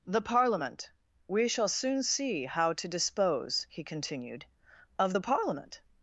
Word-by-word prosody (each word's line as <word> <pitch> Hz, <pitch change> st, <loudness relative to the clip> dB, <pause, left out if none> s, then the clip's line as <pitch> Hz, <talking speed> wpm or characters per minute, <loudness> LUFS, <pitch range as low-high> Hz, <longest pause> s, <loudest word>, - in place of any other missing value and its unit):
"The 220 Hz, +5 st, +2 dB
parliament! 245 Hz, +2 st, +1 dB, 0.4 s
We 220 Hz, +5 st, +2 dB
shall 230 Hz, -3 st, +2 dB
soon 265 Hz, +7 st, +1 dB
see 250 Hz, -, +1 dB
how 165 Hz, +5 st, +1 dB
to 165 Hz, -, -5 dB
dispose," 180 Hz, +2 st, +1 dB
he 165 Hz, -, -11 dB
continued, 145 Hz, -5 st, -8 dB, 0.5 s
"of 190 Hz, -1 st, +2 dB
the 200 Hz, -, +2 dB
parliament! 270 Hz, -, -2 dB
195 Hz, 140 wpm, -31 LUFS, 165-240 Hz, 0.5 s, The